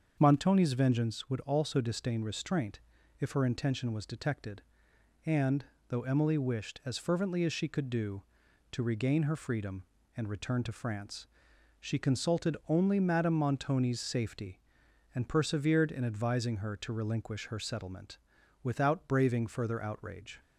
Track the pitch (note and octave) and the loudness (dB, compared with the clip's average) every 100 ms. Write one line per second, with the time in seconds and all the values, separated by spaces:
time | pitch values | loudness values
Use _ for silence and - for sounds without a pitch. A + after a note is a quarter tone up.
0 | _ _ D3 C#3+ F#3 F#3+ E3+ B2+ C3 A#2 | _ _ 6 8 6 6 4 4 4 4
1 | A2+ - - C3 - C#3+ D3+ C#3+ A#2 A2 | 0 -4 -6 -6 0 0 2 0 0 -4
2 | B2+ A2+ A2 - - F#3 G#2+ - - _ | -2 -2 -4 -6 -2 -2 -2 -10 -20 _
3 | _ _ C#3+ C#3+ B2+ A#2 C#3+ B2+ B2 G#2+ | _ _ -2 2 2 2 0 0 -2 -4
4 | - A#2 D3+ C3+ A2+ G2+ _ _ _ _ | -6 -6 -4 -4 -10 -14 _ _ _ _
5 | _ _ - D#3 C3+ C#3 - _ _ B2 | _ _ 0 2 2 0 -2 _ _ -4
6 | B2+ C#3 D3+ D#3 B2+ A#2 - - - - | 0 2 4 2 0 -2 -4 -10 -8 -6
7 | - F3 G3 F3 E3+ - D#3+ - C3+ A#2+ | -2 0 0 0 0 0 -4 -4 -2 -2
8 | G#2 G2 - _ _ _ _ - A#2 A2 | -2 -6 -12 _ _ _ _ -4 -2 0
9 | B2+ D3+ D3 D#3 - A2+ G2 F#2+ - _ | 2 2 2 -2 -4 -4 -4 -10 -12 _
10 | _ - G#2+ G#2 - B2 A#2 - B2 G#2 | _ -8 -6 -6 -2 -2 -2 -6 -6 -6
11 | G2+ - - _ _ _ _ _ - C#3+ | -8 -14 -16 _ _ _ _ _ -6 -2
12 | C#3+ B2+ - E3+ E3+ D3 - D#3+ G3 G3+ | 0 0 2 0 0 -4 0 2 4 4
13 | F3+ E3 E3+ D#3+ C#3+ C#3 - C3 B2 A#2 | 2 2 2 2 2 0 0 2 2 -2
14 | - B2+ A2 - G2 - _ _ _ _ | -2 -2 -2 -6 -12 -14 _ _ _ _
15 | _ B2+ A2+ D#3 D3 D#3 D3 D#3+ D#3 - | _ -6 0 0 2 0 4 4 4 0
16 | B2 G#2 A#2 B2 A#2 G#2+ A2 G#2 - A2+ | -4 0 0 0 0 -2 -4 -6 -6 -4
17 | A2 A2+ - G#2+ - G#2+ - A2+ F#2 F#2 | -2 -2 -4 -10 -6 -8 -6 -8 -8 -12
18 | G2+ - _ _ _ _ B2+ A#2 C#3+ E3 | -16 -20 _ _ _ _ -6 2 2 2
19 | - C3+ C3 A#2+ A#2 - A2+ A2+ G#2 G#2+ | 0 2 4 2 -2 -2 -2 -2 -4 -8
20 | G2 F#2 F#2 - _ | -10 -12 -16 -18 _